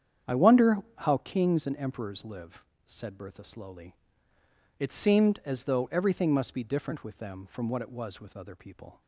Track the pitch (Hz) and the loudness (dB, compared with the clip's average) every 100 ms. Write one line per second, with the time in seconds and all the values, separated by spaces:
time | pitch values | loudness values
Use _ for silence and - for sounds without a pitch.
0 | _ _ - 127 190 247 226 202 - - | _ _ -6 6 8 8 6 4 -4 -4
1 | - 139 - 196 180 165 143 135 135 127 | 0 0 0 0 2 2 -2 -6 -6 -6
2 | 104 101 113 98 85 - _ _ _ - | -10 -10 -12 -14 -14 -20 _ _ _ -12
3 | 107 98 98 - 104 113 95 90 87 _ | -12 -12 -16 -14 -16 -14 -14 -16 -18 _
4 | _ _ _ _ _ _ _ _ 139 - | _ _ _ _ _ _ _ _ -6 0
5 | 208 208 214 196 143 131 - 127 131 170 | 4 6 6 2 -4 -6 0 -2 0 -2
6 | 196 180 170 139 127 131 113 143 - 156 | 0 0 2 2 0 -8 -6 -6 -6 -10
7 | 110 - 104 95 95 - 117 123 113 123 | -12 -14 -12 -12 -12 -8 -4 -4 -8 -10
8 | 110 - 101 101 90 92 98 90 87 - | -12 -12 -16 -16 -16 -16 -18 -18 -20 -20